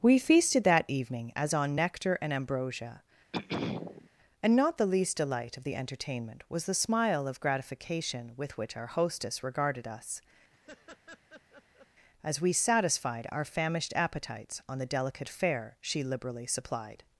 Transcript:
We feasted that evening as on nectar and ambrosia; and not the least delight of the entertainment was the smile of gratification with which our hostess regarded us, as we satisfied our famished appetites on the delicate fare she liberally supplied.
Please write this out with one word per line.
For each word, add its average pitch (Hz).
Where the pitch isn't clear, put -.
We 254
feasted 311
that 165
evening 120
as 151
on 143
nectar 175
and 156
ambrosia; 131
and 226
not 294
the 202
least 185
delight 127
of 127
the 139
entertainment 127
was 165
the 190
smile 214
of 131
gratification 123
with 139
which -
our 113
hostess 165
regarded 131
us, -
as 151
we 180
satisfied 165
our 147
famished 160
appetites -
on 135
the 127
delicate 135
fare 120
she 147
liberally 123
supplied. 110